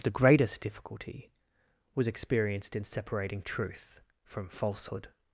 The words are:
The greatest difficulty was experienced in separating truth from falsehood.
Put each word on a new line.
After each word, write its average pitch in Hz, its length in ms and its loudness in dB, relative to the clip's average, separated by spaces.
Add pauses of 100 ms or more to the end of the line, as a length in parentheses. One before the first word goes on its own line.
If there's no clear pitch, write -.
The 123 60 2
greatest 131 520 6
difficulty - 680 -10 (640)
was 127 140 2
experienced 107 680 0
in 104 80 -2
separating 101 600 -4
truth - 580 -6 (240)
from 98 240 -10
falsehood. - 640 -4 (240)